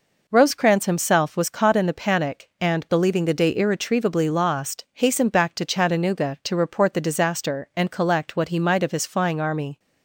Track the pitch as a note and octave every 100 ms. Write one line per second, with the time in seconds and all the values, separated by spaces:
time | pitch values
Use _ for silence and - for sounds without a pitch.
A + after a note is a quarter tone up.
0 | _ _ _ A3 C#4 - A#3 G3 - F3
1 | - F3 D3+ - E3 - A3 G#3+ F#3 D#3+
2 | G#3 F#3 D3 - - _ F3 E3 - E3+
3 | F#3 F#3 E3 D#3 E3 - G#3 F#3+ - A#3+
4 | A3+ E3+ D#3 D#3+ F3+ C#3+ C3+ - _ -
5 | B3+ - A#3+ F#3 E3+ - E3 F#3+ F3+ E3+
6 | F3+ F#3+ C#3+ C#3 - F3 E3+ - G3 F3+
7 | D#3+ D3+ E3+ E3+ - C#3 - - F3+ -
8 | F3 E3 - - D#3+ E3+ E3+ F#3 F3 D#3+
9 | - F#3+ F3+ D#3 D#3 D#3 C#3+ D3 _ _